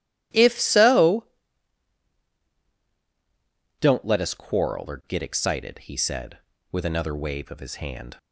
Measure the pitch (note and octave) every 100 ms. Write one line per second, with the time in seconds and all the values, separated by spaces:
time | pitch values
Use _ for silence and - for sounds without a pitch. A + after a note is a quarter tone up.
0 | _ _ _ G#3+ A#3 - - G#3 A3+ B3+
1 | E3 A3 _ _ _ _ _ _ _ _
2 | _ _ _ _ _ _ _ _ _ _
3 | _ _ _ _ _ _ _ _ D3+ C3
4 | - G2+ F2 - - G#2 D2+ G1+ G1+ C#2+
5 | _ F#2 D2+ - - C#2+ - - - C#2
6 | - C2 A#1 - _ _ _ F#2 E2 E2
7 | D#2+ D2 D2 C#2+ C#2+ C#2+ C2+ - D2 A#1+
8 | A#1 - _